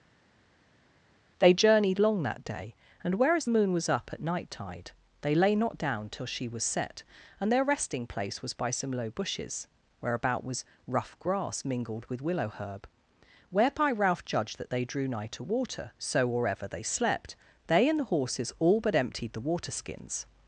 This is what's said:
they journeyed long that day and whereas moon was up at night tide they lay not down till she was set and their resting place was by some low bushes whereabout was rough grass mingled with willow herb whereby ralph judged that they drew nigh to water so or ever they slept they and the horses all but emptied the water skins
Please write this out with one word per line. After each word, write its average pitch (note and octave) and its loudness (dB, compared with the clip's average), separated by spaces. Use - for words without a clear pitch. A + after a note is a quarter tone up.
they F#3 10
journeyed G#3 6
long G#3 4
that G#2+ -4
day G#2+ -8
and F3+ 0
whereas D4+ 2
moon G#3+ 4
was E3+ 0
up C3 -2
at - -10
night E3+ -4
tide F2+ -12
they D3 2
lay F#3+ 6
not A3 0
down G#2+ -2
till - -8
she - -6
was A#2+ -6
set - -4
and G#3+ 2
their C4 4
resting D3+ -2
place - -6
was B2 -8
by A#2+ -2
some C3 -4
low A#2+ -2
bushes - -6
whereabout B2 0
was B2 -6
rough B2 -2
grass F3 -2
mingled A#2 -4
with B2+ -6
willow D#3 -2
herb G2 -8
whereby C4+ 2
ralph G3+ 2
judged A2+ -2
that - -10
they B2+ 0
drew C3+ -2
nigh A2 -4
to - -12
water A3 -4
so B2+ 0
or A#2+ 0
ever G2+ -2
they F2+ -8
slept - -2
they F#3 6
and D#4 2
the C#4 0
horses C3 -2
all F#3 4
but G#3 0
emptied B2 0
the A2 -8
water D#3 -4
skins - -10